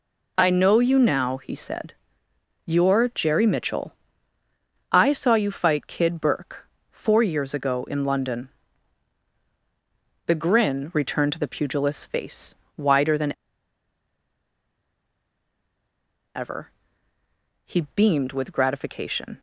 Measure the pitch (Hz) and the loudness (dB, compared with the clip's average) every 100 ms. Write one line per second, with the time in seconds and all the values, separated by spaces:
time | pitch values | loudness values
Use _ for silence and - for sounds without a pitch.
0 | _ _ _ - 185 180 190 220 247 269 | _ _ _ 0 2 4 4 4 4 4
1 | 233 139 127 135 - - - - - _ | 4 2 -2 -4 -8 -10 -6 -8 -10 _
2 | _ _ _ _ _ _ - 165 180 208 | _ _ _ _ _ _ -2 2 4 2
3 | 240 - 156 151 226 135 - - - _ | 0 -2 0 2 2 0 -2 -6 -8 _
4 | _ _ _ _ _ _ _ _ _ 180 | _ _ _ _ _ _ _ _ _ 4
5 | 233 285 247 226 202 - 165 151 - - | 4 2 2 2 0 0 0 0 -4 -2
6 | 170 170 151 - - - _ _ _ _ | 0 2 0 -2 -6 -18 _ _ _ _
7 | - 214 214 151 135 143 135 123 - 143 | 2 2 2 0 -2 -2 -2 -2 -4 -2
8 | 139 139 131 120 127 _ _ _ _ _ | 0 0 -2 -6 -8 _ _ _ _ _
9 | _ _ _ _ _ _ _ _ _ _ | _ _ _ _ _ _ _ _ _ _
10 | _ _ - 160 165 220 180 135 147 151 | _ _ -2 -2 2 2 2 -2 -4 -4
11 | 143 - 147 151 - - 143 143 143 147 | -2 0 0 0 -6 -4 -4 0 -2 -4
12 | - - - - - - _ - 143 139 | -6 -6 -6 -10 -10 -14 _ -4 2 4
13 | 151 151 147 - _ _ _ _ _ _ | 4 0 0 -4 _ _ _ _ _ _
14 | _ _ _ _ _ _ _ _ _ _ | _ _ _ _ _ _ _ _ _ _
15 | _ _ _ _ _ _ _ _ _ _ | _ _ _ _ _ _ _ _ _ _
16 | _ _ _ - 123 - 160 _ _ _ | _ _ _ -10 -8 -8 -12 _ _ _
17 | _ _ _ _ _ _ _ 180 151 - | _ _ _ _ _ _ _ -4 -4 0
18 | 214 151 131 135 131 - 131 135 139 - | 2 2 -2 -4 -4 0 0 -2 -8 -8
19 | 73 - - - | -8 -8 -8 -14